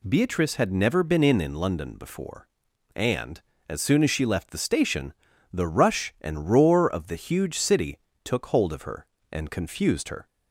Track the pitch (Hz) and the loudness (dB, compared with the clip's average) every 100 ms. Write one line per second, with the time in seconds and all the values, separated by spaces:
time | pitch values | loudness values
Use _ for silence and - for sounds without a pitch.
0 | 95 139 254 - 156 - 107 92 104 180 | 0 0 0 0 -2 0 -2 2 2 2
1 | 160 170 143 117 76 73 92 85 65 50 | 2 4 6 4 0 -2 -2 -2 -6 -12
2 | - - - - _ _ _ _ _ - | -16 -12 -12 -12 _ _ _ _ _ -2
3 | 117 80 58 85 _ _ - 76 - 147 | -2 -2 -6 -14 _ _ -10 -6 2 4
4 | 151 - 123 95 _ 80 - 277 269 78 | 4 2 0 0 _ -10 -2 0 0 -2
5 | 69 - _ _ _ 90 85 87 202 - | -8 -14 _ _ _ -4 -2 4 2 2
6 | - _ - 76 78 123 156 175 170 85 | -8 _ -8 -6 4 6 8 6 2 -2
7 | 80 82 - 170 190 - - 208 78 - | -8 -10 -4 -2 -2 -4 0 0 0 -8
8 | _ _ - 123 - 131 92 71 - 50 | _ _ -6 -6 0 2 2 -2 -10 -12
9 | _ _ _ 80 78 - 82 - 196 80 | _ _ _ -8 -6 -6 -8 0 0 0
10 | - - - _ _ | -4 -12 -14 _ _